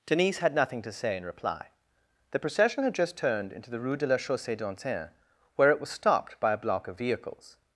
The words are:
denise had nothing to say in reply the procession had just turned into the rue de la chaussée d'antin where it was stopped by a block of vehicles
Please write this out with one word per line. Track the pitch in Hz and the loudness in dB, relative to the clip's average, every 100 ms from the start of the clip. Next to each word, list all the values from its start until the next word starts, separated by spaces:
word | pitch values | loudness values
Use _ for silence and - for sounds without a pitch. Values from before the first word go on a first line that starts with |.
| - | 2
denise | 160 185 185 | 2 2 2
had | 170 | 2
nothing | 147 131 123 | 2 0 0
to | 110 | -8
say | - 117 | -4 -2
in | 95 | -2
reply | 87 - 107 82 - _ _ _ _ _ _ | -6 -4 -4 -4 -10 _ _ _ _ _ _
the | 143 | -4
procession | 156 - 226 277 | -2 2 2 2
had | 269 | -2
just | 185 175 - | 0 -2 0
turned | 143 107 98 | -2 0 -4
into | 104 110 | -10 -10
the | 117 | -6
rue | 127 143 | -4 -2
de | 143 | 2
la | 127 | 0
chaussée | - 127 - 110 | 0 -4 -4 -6
d'antin | 104 98 135 95 80 _ _ _ _ - | -6 -6 -6 -6 -8 _ _ _ _ 4
where | 143 | 6
it | 147 | 6
was | 139 | -2
stopped | - 220 147 - - | 0 4 4 0 -2
by | 110 | 0
a | 107 | 0
block | 113 92 - | 0 -2 -4
of | 92 | -6
vehicles | 120 110 - - - _ _ | -2 -2 -6 -14 -20 _ _